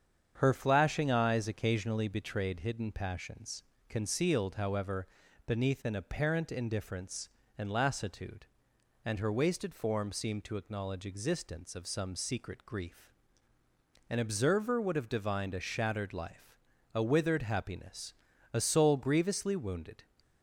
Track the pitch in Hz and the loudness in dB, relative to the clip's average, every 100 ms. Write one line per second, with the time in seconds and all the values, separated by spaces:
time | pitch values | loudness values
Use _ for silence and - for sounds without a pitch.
0 | _ _ _ - 135 123 135 139 151 - | _ _ _ 2 4 4 4 6 6 2
1 | 147 120 113 113 107 - 113 113 107 110 | 2 4 4 4 0 0 2 2 2 0
2 | 107 104 - 107 95 87 101 113 110 - | 0 -2 -2 -2 0 -2 -4 -4 -4 -4
3 | 98 90 - - - - _ _ _ 113 | -4 -4 -8 -12 -12 -12 _ _ _ -4
4 | 104 - 175 135 95 98 98 101 95 95 | -2 0 2 4 2 -2 0 0 -2 -4
5 | 90 - - - - 113 131 135 120 101 | -6 -18 -20 -16 -4 0 2 0 -2 -4
6 | - - 151 165 160 123 117 107 - 92 | -4 -2 0 0 -2 -4 -2 -2 -4 -8
7 | 92 - - _ _ - 101 107 135 - | -8 -10 -12 _ _ -6 -2 2 2 0
8 | 101 - 95 98 - _ _ _ _ _ | -6 -8 -12 -12 -20 _ _ _ _ _
9 | 117 104 107 110 160 180 190 - 113 107 | -4 -2 0 2 2 0 -6 -4 0 0
10 | 104 - 113 104 - 104 - 104 95 98 | -2 -4 -4 -4 -4 -8 -6 -6 -4 -4
11 | 98 98 120 170 - 82 87 - 90 - | -8 -6 -2 -2 -4 -12 -10 -10 -6 -4
12 | 95 90 - 123 - 92 - 107 85 - | -4 -4 -4 -4 -6 -12 -8 -6 -6 -12
13 | - _ _ _ _ _ _ _ _ _ | -20 _ _ _ _ _ _ _ _ _
14 | _ 117 113 104 135 202 214 240 202 156 | _ -2 -2 2 4 4 2 0 0 -2
15 | 117 117 104 98 95 90 - - 110 107 | -2 -2 0 0 -2 -4 -4 0 0 0
16 | 98 92 82 - - _ _ _ _ 113 | -2 -4 -8 -12 -20 _ _ _ _ 0
17 | 113 156 160 160 110 104 98 87 - - | 4 4 4 0 2 -2 -2 -10 -10 -12
18 | - _ _ _ _ 117 - 160 151 139 | -14 _ _ _ _ 0 2 6 6 6
19 | 127 151 175 190 196 196 104 90 78 - | 4 2 2 -2 -2 -2 -2 -4 -6 -16
20 | - _ _ _ | -20 _ _ _